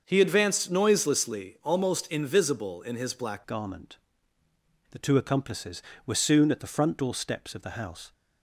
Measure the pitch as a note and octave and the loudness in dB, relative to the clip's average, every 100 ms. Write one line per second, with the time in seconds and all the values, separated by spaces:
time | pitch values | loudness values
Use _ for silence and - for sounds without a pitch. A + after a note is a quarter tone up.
0 | _ F#3+ F3+ G3 G#3 - - F3+ G#3 G3+ | _ 4 6 4 2 0 0 2 4 4
1 | D3 C3+ - G#2+ F#2+ _ C#3+ F3+ F#3+ E3+ | 4 0 -2 -6 -10 _ -2 0 2 -2
2 | - D3+ C#3+ F#3 D3+ A#2+ G2+ F2 A#2 A#2+ | -4 -6 2 2 2 -2 -4 -8 -10 -8
3 | B2 - A#2 G2+ - A2+ G#2 E2+ - - | -8 -6 -8 -8 -8 -6 -6 -10 -16 -20
4 | _ _ _ _ _ _ _ _ _ - | _ _ _ _ _ _ _ _ _ -8
5 | - C#3 - C#3 C3 G#2+ - F2 - - | 2 2 2 -2 -2 -10 -10 -14 -16 -16
6 | - A2 - D3+ D3+ C3 G#2 - D3+ - | -6 -2 4 6 6 2 -4 0 0 0
7 | B2+ - - A#2+ - C3+ - A2+ G2 E2 | -4 -4 -6 -8 -8 -14 -12 -10 -10 -12
8 | - _ _ _ | -20 _ _ _